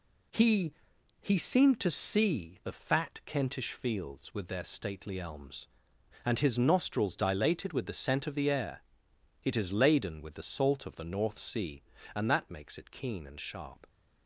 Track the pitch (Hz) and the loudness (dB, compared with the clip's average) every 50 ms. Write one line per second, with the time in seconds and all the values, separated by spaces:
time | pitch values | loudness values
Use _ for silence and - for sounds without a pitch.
0 | _ _ _ _ _ _ - - 240 233 220 202 180 151 - _ _ _ _ _ | _ _ _ _ _ _ 4 4 6 6 6 4 2 -2 -6 _ _ _ _ _
1 | _ _ _ _ - - 208 175 - - - - 277 277 262 - - - - - | _ _ _ _ 0 2 2 2 2 2 4 6 6 6 6 4 2 0 2 2
2 | - - - 208 220 208 160 104 82 82 92 - _ 101 - - - - 156 160 | 0 2 2 2 2 2 2 -2 -4 -8 -14 -10 _ -10 -10 -10 -2 0 0 0
3 | 165 - _ - _ - - 147 135 131 - - - - - - - 120 113 101 | 0 -4 _ -16 _ -4 -2 0 0 0 -2 -4 -6 -6 -8 -4 -2 -2 -2 0
4 | 85 71 69 - - - - 104 92 90 101 90 85 - - - - 104 101 92 | -4 -6 -10 -12 -14 -8 -8 -8 -6 -4 -6 -6 -6 -8 -10 -6 -6 -6 -6 -6
5 | - 107 95 92 87 85 78 73 71 67 - - - _ _ _ _ _ _ _ | -8 -6 -6 -4 -4 -6 -8 -10 -12 -12 -14 -14 -16 _ _ _ _ _ _ _
6 | _ _ - - - 120 120 - 147 139 110 120 120 139 175 185 - - - 131 | _ _ -20 -4 0 0 2 4 4 2 4 4 6 6 6 4 2 -2 0 0
7 | 107 95 - - 107 95 95 98 110 151 175 - - 175 160 131 92 - 95 - | 0 0 2 0 0 2 2 2 2 2 0 0 -4 -4 -4 -2 -4 -2 -6 -4
8 | - - 131 139 139 151 139 147 143 143 143 135 110 82 67 - _ _ _ _ | 0 0 0 0 0 -2 -2 0 0 2 0 0 -2 -4 -8 -12 _ _ _ _
9 | _ _ _ _ _ _ _ _ _ 131 - 117 98 87 95 104 123 147 160 135 | _ _ _ _ _ _ _ _ _ -2 0 0 0 0 2 4 4 6 4 4
10 | 101 85 80 78 76 78 - - - - - - 135 139 143 139 - 80 - - | 0 -4 -8 -8 -10 -10 -10 -10 -10 -10 -2 0 2 2 2 0 -4 -12 -10 -8
11 | 80 82 90 101 107 110 107 - - - - 117 95 78 71 69 _ _ - - | -8 -4 -2 -2 -2 -2 -2 -6 -8 -4 -4 -4 -4 -4 -8 -12 _ _ -20 -20
12 | - - - 107 107 113 139 160 - _ 87 76 76 - - - - - - - | -20 -10 -6 -2 0 0 0 0 -2 _ -14 -14 -12 -12 -14 -16 -16 -16 -14 -8
13 | - 127 110 87 76 69 69 73 - - - 95 78 67 65 - - _ _ _ | -8 -6 -6 -6 -10 -12 -12 -10 -10 -8 -8 -8 -10 -10 -14 -18 -20 _ _ _
14 | _ _ _ _ _ | _ _ _ _ _